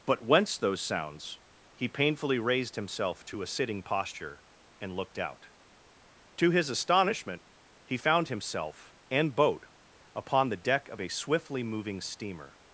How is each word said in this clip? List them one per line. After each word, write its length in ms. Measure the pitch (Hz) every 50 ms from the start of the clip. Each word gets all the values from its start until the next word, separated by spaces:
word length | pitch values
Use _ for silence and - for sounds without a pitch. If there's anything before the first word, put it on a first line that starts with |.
| _
But 180 | - 131 - 117
whence 340 | 110 147 175 208 - -
those 240 | - 117 101 98 92
sounds? 580 | - - 107 85 78 76 73 76 - - - - - - - - - - -
He 120 | - 123
painfully 520 | 117 - - 143 151 151 147 151 139 135 120
raised 360 | 110 120 127 131 127 113 -
himself 500 | 117 107 95 - - 104 92 85 - -
to 160 | - - 104
a 40 | 92
sitting 360 | 85 - - 135 113 104 98
posture 600 | 90 - 104 98 92 - - - 82 73 73 - - - - - - - - -
and 160 | 107 95 90
looked 220 | 95 95 - -
out. 320 | - 90 78 64 - - - - - - - - - - - - - - - - - - - -
To 120 | - 170 175
his 200 | 170 180 160 139
astonishment, 720 | 120 - - - 175 190 190 185 220 - - - 90 87 - - - - - - - - -
he 120 | - 131
found 340 | 120 - 156 160 170 165 -
himself 680 | 127 104 - - - 92 78 76 - - - - - - - -
and 260 | 131 139 160 156 120
boat 320 | 143 147 131 - - - - - - - - - - - - -
upon 340 | 110 - - 139 135 135 127
the 80 | 104
deck 320 | 90 85 123 131 143 - -
of 120 | - 98
a 100 | 95 85
swiftly 540 | - - - 139 151 165 - - 143 131 120
moving 380 | 113 110 107 101 107 98 92
steamer. 560 | - - - - 113 101 90 78 73 69 - - - -